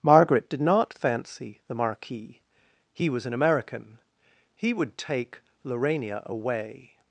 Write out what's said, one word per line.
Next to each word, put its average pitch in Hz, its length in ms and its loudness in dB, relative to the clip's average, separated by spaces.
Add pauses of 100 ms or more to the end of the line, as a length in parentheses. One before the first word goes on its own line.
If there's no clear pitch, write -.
Margaret 151 460 6
did 135 120 -4
not 185 320 2
fancy 120 720 -4
the 127 80 -8
marquis. 113 640 -6 (540)
He 175 160 -2
was 123 160 -4
an 120 80 -6
American. 120 680 -2 (560)
He 233 180 -2
would 170 240 -4
take 127 420 -6 (260)
Lorania 123 600 -4
away. 113 680 -8 (180)